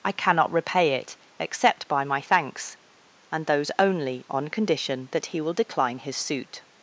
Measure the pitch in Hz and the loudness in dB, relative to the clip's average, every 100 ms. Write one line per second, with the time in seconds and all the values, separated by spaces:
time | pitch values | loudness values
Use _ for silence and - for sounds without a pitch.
0 | 196 - - 170 143 165 - 185 165 131 | -4 0 2 4 4 2 2 2 4 2
1 | - - _ - 160 - 240 - - 143 | -4 -18 _ -8 -8 2 2 2 -2 -2
2 | 139 139 - 185 135 - - - _ _ | 0 -2 2 2 2 -10 -14 -16 _ _
3 | _ _ _ 160 156 147 147 - 196 180 | _ _ _ -4 2 2 2 2 2 2
4 | 135 127 - 135 147 - 214 151 - 131 | -4 -6 -4 -4 -2 -2 0 0 -2 -6
5 | 127 165 - 165 156 170 226 - 127 127 | -4 -4 -4 -4 -2 -2 -2 0 -2 -2
6 | 143 131 - 139 - - _ _ | -8 -8 -4 -6 -6 -16 _ _